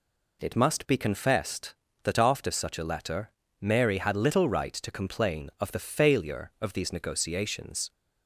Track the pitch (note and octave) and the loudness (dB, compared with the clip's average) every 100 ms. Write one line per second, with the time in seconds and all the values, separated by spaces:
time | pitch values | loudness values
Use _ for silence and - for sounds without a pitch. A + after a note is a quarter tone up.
0 | _ _ _ _ E2 A2+ C#3 - - C3+ | _ _ _ _ -4 2 2 2 0 2
1 | A2 G2 C3 A#2+ - - - - _ _ | 2 0 2 2 0 -10 -12 -16 _ _
2 | - G2 A#2 C3+ F2+ - E2+ - D#2+ D#2 | -2 4 4 4 -2 -4 -6 -6 -4 -4
3 | - E2 A2 _ _ _ G2+ A2+ A#2+ F#2+ | -4 -6 -6 _ _ _ 2 4 4 2
4 | G#2 G2+ B2+ F#3+ E3 F2 C#2 - - - | 0 2 2 4 2 2 -2 -6 -10 -6
5 | F#2+ - G#2+ D#2 C#2 _ G2 G2 - - | -6 0 -2 -2 -8 _ -6 -6 -8 4
6 | D3+ C3 D2+ B1+ D#2+ _ G#2+ - F2 F2 | 4 4 0 -8 -10 _ -6 -4 -4 -4
7 | - D2+ - F2 G#2 - - - - _ | -4 -4 -2 -2 -4 -6 -8 -8 -8 _
8 | _ _ | _ _